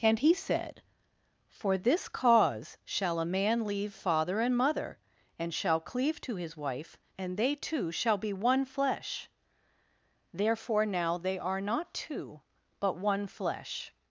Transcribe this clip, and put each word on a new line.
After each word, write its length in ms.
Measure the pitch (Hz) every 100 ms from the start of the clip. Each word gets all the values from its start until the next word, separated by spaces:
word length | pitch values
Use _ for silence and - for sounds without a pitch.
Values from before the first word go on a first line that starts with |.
And 160 | 220 220
He 140 | 302
said: 480 | 359 - 160 - - _ _ _ _ _ _ _
For 300 | - 202 190
this 320 | 208 349 -
cause 720 | - 254 233 160 113 - -
shall 360 | - - 185 170
a 60 |
man 400 | 165 190 202 233
leave 280 | 214 202 202
father 460 | - 185 160 160 202
and 180 | 240 240
mother, 400 | 262 254 131 - _ _ _ -
and 160 | 170
shall 260 | - 196 165
cleave 400 | - 240 277 311
to 160 | - 190
his 200 | 165 156
wife, 400 | 143 127 160 - _ -
and 180 | 185 185
they 160 | 254
two 380 | 285 - 302 170
shall 260 | - 233 202
be 160 | 214
one 320 | 190 226 262
flesh. 640 | 262 - 277 170 - - - _ _ _ _ _ _ _ _ _ _
Therefore 540 | 170 214 220 - 214 214
now 320 | 185 170 175
they 180 | 175 190
are 240 | 180 190
not 320 | 196 247 349
two, 480 | - - 262 127 143 _ _ _ _
but 180 | 196 156
one 300 | 202 196 202
flesh. 680 | - 180 - - - - _ _